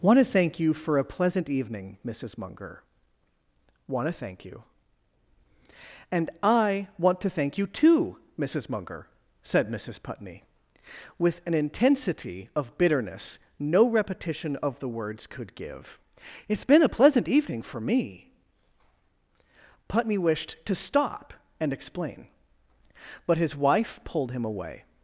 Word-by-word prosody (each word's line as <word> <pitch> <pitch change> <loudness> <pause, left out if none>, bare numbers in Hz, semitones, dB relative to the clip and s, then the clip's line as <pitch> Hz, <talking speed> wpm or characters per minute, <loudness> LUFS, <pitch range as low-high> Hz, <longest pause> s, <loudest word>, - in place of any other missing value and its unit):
"Want 210 +7 +8
to 265 - +8
thank 175 -6 +2
you 160 -1 +3
for 155 -1 -1
a 135 - +2
pleasant 180 -1 -1
evening, 110 -8 -5
Missus 115 -2 -9
Munger - - -12 1.0
want - - -2
to - - -2
thank 90 -1 -12
you" - - -16 1.5
"And 170 -3 0
I 205 -2 +3
want 180 +1 +3
to 195 - 0
thank 150 -3 -3
you 200 0 0
too, 320 - +4 0.2
Missus - - -4
Munger," - - -8 0.4
said - - +1
Missus - - -7
Putney, - - -13 0.7
with 175 0 +1
an 170 - -2
intensity 160 - +1
of 140 -6 -4
bitterness 150 - +1 0.2
no 170 +11 +5
repetition 175 - -2
of 140 -3 -4
the 135 - -6
words 110 -2 -7
could - - -12
give, - - -13 0.5
"It's 210 -2 -2
been 305 +4 +8
a 265 - +5
pleasant 275 0 +6
evening 285 - +1
for 120 - -9
me!" 255 - -2 1.6
Putney 220 -3 0
wished 160 -1 -1
to 195 - 0
stop 195 +11 -1 0.3
and - - -1
explain, - - -8 1.0
but 170 -2 +3
his 165 -2 0
wife 145 +11 +2
pulled 135 -7 -3
him 120 -3 -4
away. 95 -6 -8
170 Hz, 135 wpm, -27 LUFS, 140-210 Hz, 1.6 s, Want